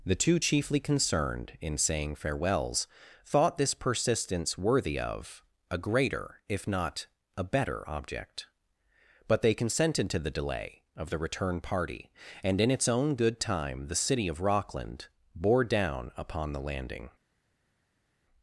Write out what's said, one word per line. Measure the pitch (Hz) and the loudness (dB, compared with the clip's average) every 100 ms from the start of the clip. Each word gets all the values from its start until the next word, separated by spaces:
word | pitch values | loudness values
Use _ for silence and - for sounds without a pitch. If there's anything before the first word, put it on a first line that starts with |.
The | - | 0
two | 92 - 170 | 2 4 4
chiefly | - 147 - 143 | 4 2 2 -2
concerned | - 143 - 85 69 60 57 - | 2 2 2 2 0 -2 -8 -8
in | 80 73 | -4 -2
saying | - 78 73 73 | 0 0 -2 -4
farewells | 80 73 87 90 62 60 - - - - - | -4 0 2 2 0 -4 -6 -12 -20 -20 0
thought | 143 165 - | 4 4 2
this | 139 | -2
persistence | - 135 117 - 113 - 87 80 - | 0 -2 0 0 0 0 -2 -2 0
worthy | 95 131 80 69 | 2 2 2 -2
of | 58 53 - - _ _ _ | -4 -6 -10 -18 _ _ _
a | 90 | -6
greater | 104 120 131 - 50 - - | 0 2 2 -2 -8 -16 -6
if | 98 - | -4 -2
not | 95 82 - - _ _ - | 0 -2 -4 -12 _ _ -8
a | |
better | 95 135 107 57 - | -2 0 0 -4 -6
object. | 76 64 67 - - - _ _ _ _ _ _ _ - | -8 -6 -10 -10 -14 -16 _ _ _ _ _ _ _ 0
But | 110 | 4
they | 113 | 4
consented | 107 117 - 160 147 104 | 4 0 2 2 2 0
to | 87 | 0
the | 73 | -2
delay | 73 71 60 50 - _ - | -2 -2 -4 -8 -14 _ -12
of | 76 | -6
the | 82 | -4
return | 80 - 95 87 | -4 -2 -2 -2
party | - 95 82 60 - - - - | -2 -2 -2 -6 -14 -20 -20 -4
and | 98 95 | 0 4
in | 113 | 4
its | 131 - | 4 2
own | 120 147 127 | 2 2 4
good | 113 113 | 2 2
time | - 90 71 65 71 | -2 -2 -2 -6 -4
the | - | -2
"City | - 131 92 | 0 0 0
of | 76 | 0
Rockland" | 98 101 - 71 57 60 - _ _ 85 | 2 2 0 -8 -8 -10 -16 _ _ -2
bore | 98 127 120 | 4 4 4
down | 107 90 67 62 - | 2 2 -2 -8 -10
upon | 82 82 76 | -8 -4 -4
the | 71 | -4
landing. | 69 69 64 50 60 _ _ _ _ _ _ _ _ _ _ _ _ _ | -4 -4 -6 -10 -12 _ _ _ _ _ _ _ _ _ _ _ _ _